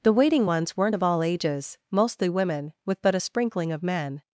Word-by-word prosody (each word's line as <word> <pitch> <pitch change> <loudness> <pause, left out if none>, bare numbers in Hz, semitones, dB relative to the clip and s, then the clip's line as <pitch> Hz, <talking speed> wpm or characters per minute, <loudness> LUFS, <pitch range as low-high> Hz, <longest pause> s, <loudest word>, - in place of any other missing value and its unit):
The 220 - +7
waiting 265 0 +5
ones 165 -1 -1
weren't 205 +3 +2
of 205 -3 -2
all 175 -2 +3
ages; 165 -4 -2
mostly 205 -1 +1
women, 165 -5 -2
with 195 -1 -3
but 195 -1 +3
a - - 0
sprinkling 195 -7 -2
of 155 - -5
men. 150 -6 -4
180 Hz, 205 wpm, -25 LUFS, 165-200 Hz, -, The